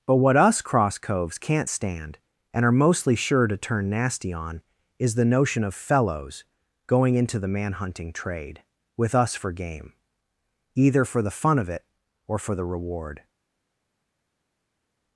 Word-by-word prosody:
But 130 - +4
what 130 +1 +6
us 210 +7 +6
cross 100 -1 +1
coves 90 -4 -4
can't 155 -1 -1
stand 80 -7 -6 0.3
and 120 - 0
are 120 - +5
mostly 140 0 +4
sure 120 +2 +2
to 105 -2 -3
turn 105 -1 -3
nasty 115 -3 -2
on 80 -1 -9 0.4
is 125 -3 0
the 120 -1 +3
notion 125 -1 +2
of 100 -3 -5
fellows 100 - -1 0.4
going 125 0 +3
into 120 -1 0
the 100 - -5
manhunting 95 -4 -6
trade, 85 -5 -9 0.3
with 115 -1 -1
us 125 -3 +3
for 95 - -6
game, 85 -3 -11 0.8
either 135 +1 +5
for 120 0 -1
the 100 -3 -4
fun 155 +7 +2
of 100 -8 -5
it 85 - -8 0.4
or 105 - -3
for 105 0 -5
the 95 -2 -5
reward. 85 -4 -8
105 Hz, 155 wpm, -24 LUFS, 90-125 Hz, 0.8 s, what